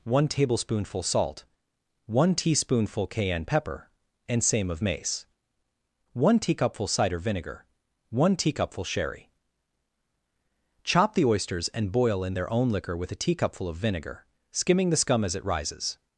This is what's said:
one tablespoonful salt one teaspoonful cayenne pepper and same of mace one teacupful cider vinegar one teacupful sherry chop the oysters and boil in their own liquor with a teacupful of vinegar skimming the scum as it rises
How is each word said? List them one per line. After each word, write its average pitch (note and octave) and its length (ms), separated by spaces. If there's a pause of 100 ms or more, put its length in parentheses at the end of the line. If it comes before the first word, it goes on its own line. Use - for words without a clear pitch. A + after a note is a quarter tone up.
one C3+ 240
tablespoonful A2+ 760
salt D#2 420 (600)
one C#3+ 260
teaspoonful A#2 720
cayenne F2+ 400
pepper - 460 (360)
and A#2 160
same G2 280
of E2 120
mace - 440 (880)
one F#3+ 260
teacupful B2 480
cider F2+ 320
vinegar F2+ 460 (440)
one D#3+ 280
teacupful A2+ 480
sherry - 440 (1600)
chop F#3+ 300
the E3+ 100
oysters G2 440
and G#2+ 220
boil G#2+ 320
in F#2 100
their F2+ 160
own B2 200
liquor F2+ 260
with F2 160
a G#2 60
teacupful A#2+ 500
of E2+ 80
vinegar E2+ 500 (280)
skimming F3+ 360
the D#3+ 80
scum A#2 280
as F#2 100
it - 80
rises D#2+ 560 (200)